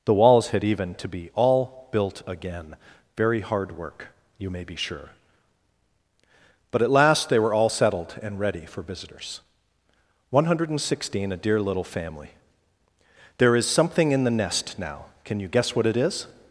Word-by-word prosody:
The 110 - +4
walls 115 +2 +7
had 105 -4 -2
even 100 -4 -2
to - - -10
be 85 -2 -11
all 130 0 +1
built 100 -3 -2
again, 85 -3 -11 0.4
very 115 +1 +1
hard 100 -2 -5
work, - - -13 0.3
you 95 - -8
may 90 -1 -9
be 90 -1 -15
sure. - - -7 1.6
But - - 0
at 120 - +2
last 150 +3 +6
they - - +4
were 110 0 +1
all 110 +1 +4
settled 105 -6 0
and 105 -2 -9
ready 95 -6 -4
for - - -12
visitors, - - -12 0.9
one 145 +4 +4
hundred 165 -3 -1
sixteen 100 -10 -3
A - - -6
DEAR 105 +4 0
LITTLE 95 -3 -3
FAMILY. 80 -5 -10 1.1
There 120 -1 +6
is 120 - +2
something 160 +4 +3
in 135 -1 +2
the 120 - +2
nest 105 -6 -2
now; - - -10 0.2
can 105 -2 -5
you 95 - -9
guess 120 0 +1
what 115 -2 +1
it 110 +1 +1
is? - - -1
110 Hz, 170 wpm, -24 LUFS, 95-125 Hz, 1.6 s, walls